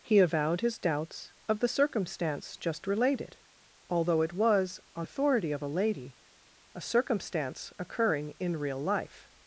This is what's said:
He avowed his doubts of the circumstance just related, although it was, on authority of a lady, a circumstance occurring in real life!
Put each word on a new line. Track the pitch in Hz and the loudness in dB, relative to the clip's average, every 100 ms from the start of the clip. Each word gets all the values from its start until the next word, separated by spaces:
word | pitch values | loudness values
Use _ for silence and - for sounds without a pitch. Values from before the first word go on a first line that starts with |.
He | - 214 | 6 6
avowed | 175 156 151 175 | 6 4 0 0
his | 233 - | -2 0
doubts | 170 147 160 - - - - | 0 0 -2 -10 -16 -12 -4
of | 214 | 0
the | 240 | 0
circumstance | - 294 220 180 - 165 147 - - | 2 2 2 -4 -2 -2 -2 -8 -6
just | 165 156 - | -6 -4 -4
related, | 202 254 269 - - - - - - - | 0 0 0 -6 -14 -20 -20 -20 -20 -2
although | 175 165 160 | 0 2 2
it | 160 | 2
was, | 175 226 208 185 - - | 2 4 4 2 -8 -12
on | - | -8
authority | 165 - 285 247 165 | -8 0 2 2 0
of | 143 | -4
a | 143 | -2
lady, | 160 214 165 131 - - - - - - | 0 0 -2 -8 -16 -20 -20 -20 -20 -16
a | 175 | -12
circumstance | - 233 247 208 - 165 135 - - - | -2 0 0 -4 -2 -4 -4 -6 -14 -12
occurring | - - 226 147 151 - | -10 0 0 0 -4 -4
in | 180 160 | -4 -2
real | 143 135 | -2 -2
life! | 156 208 - - - - | -2 -2 -4 -14 -20 -20